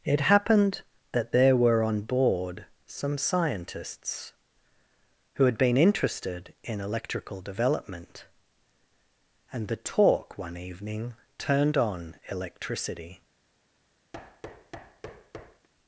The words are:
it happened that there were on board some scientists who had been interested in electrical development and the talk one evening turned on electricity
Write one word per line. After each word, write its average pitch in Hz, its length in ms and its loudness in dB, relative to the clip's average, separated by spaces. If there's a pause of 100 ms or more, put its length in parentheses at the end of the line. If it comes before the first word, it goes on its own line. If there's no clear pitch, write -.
it 143 180 0
happened 202 600 4 (300)
that 120 240 -2
there 131 240 6
were 117 260 4
on 110 200 0
board 101 640 0 (200)
some 143 300 -4
scientists - 1120 -4 (1040)
who 139 80 2
had 123 140 4
been 123 200 4
interested 123 760 2 (100)
in 107 160 -6
electrical 104 640 -6
development 101 840 -4 (1300)
and 113 160 -6
the 113 100 -4
talk - 600 2
one 87 180 -8
evening 104 580 -8 (220)
turned 143 400 2
on 90 380 -2 (160)
electricity 92 880 -8 (2750)